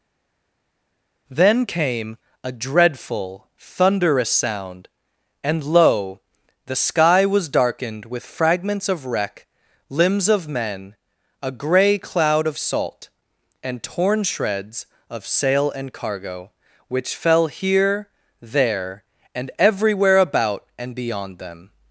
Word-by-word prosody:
Then 200 - +4
came 120 - -3 0.2
a 130 0 -7
dreadful, 130 - 0
thunderous 175 - +1
sound, 95 -5 -1 0.6
and 155 +3 -1
lo! 125 - +3 0.5
the 130 - -5
sky 170 +7 +4
was 195 -4 0
darkened 120 -4 -1
with 120 +1 -8
fragments 185 +5 -1
of 180 -8 -3
wreck, 115 -5 -4 0.4
limbs 185 +7 +2
of 200 -7 +2
men, 105 -7 -6 0.5
a 130 - -3
grey 185 +10 +3
cloud 155 -3 +1
of 155 -1 -3
salt - - -4 0.5
and 125 -3 -7
torn 205 +4 0
shreds 105 - -4 0.2
of 110 -4 -10
sail 140 +5 +2
and 135 -1 -9
cargo, 95 -3 -8 0.4
which 130 +1 -4
fell 165 0 +3
here, 195 +4 0 0.3
there, 110 -6 -2 0.3
and 125 +1 -6
everywhere 200 -2 +4
about 115 - +1
and 120 0 -8
beyond 100 -7 -6
them. 85 +4 -14
135 Hz, 110 wpm, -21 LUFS, 110-180 Hz, 0.6 s, Then